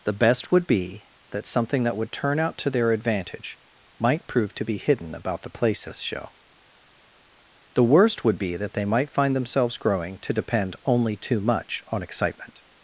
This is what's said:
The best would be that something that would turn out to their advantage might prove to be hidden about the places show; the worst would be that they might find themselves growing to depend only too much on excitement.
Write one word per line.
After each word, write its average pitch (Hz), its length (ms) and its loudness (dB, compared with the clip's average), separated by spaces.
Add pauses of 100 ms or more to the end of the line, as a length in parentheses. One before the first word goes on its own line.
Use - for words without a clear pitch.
The 104 100 0
best 117 380 2
would 180 140 4
be 92 420 -2 (220)
that 101 160 -8
something 123 380 0
that 117 120 0
would 113 160 -4
turn 143 280 -2
out 160 200 -2
to - 100 -2
their 120 220 2
advantage 110 680 -4 (400)
might 123 280 0
prove 107 280 0
to 113 100 -4
be 107 120 -2
hidden 87 360 0
about 87 300 -6
the - 60 -12
places - 520 -2
show; - 300 -8 (1400)
the 123 80 6
worst 170 400 6
would 104 140 4
be 90 180 -4
that 101 180 -6
they 101 120 -2
might 120 240 0
find 139 260 0
themselves 123 420 0
growing 95 420 -2
to - 140 -6
depend 104 420 -2 (100)
only 120 300 2
too 110 240 -2
much 107 520 -2
on 104 100 -4
excitement. - 640 -6 (200)